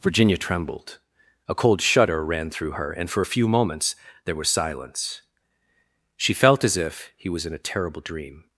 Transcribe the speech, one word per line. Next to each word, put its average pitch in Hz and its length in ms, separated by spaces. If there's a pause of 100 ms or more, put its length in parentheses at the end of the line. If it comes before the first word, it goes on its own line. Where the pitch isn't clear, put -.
Virginia 107 360
trembled, 80 600 (480)
a - 60
cold 110 280
shudder 85 440
ran 80 240
through 78 220
her, 76 200
and 85 180
for 101 120
a 92 60
few 117 220
moments 110 480 (300)
there 85 100
was 76 120
silence. - 760 (920)
She - 180
felt 135 300
as 98 140
if 80 400
he - 100
was 85 180
in 82 80
a 80 60
terrible 82 420
dream. 76 440 (120)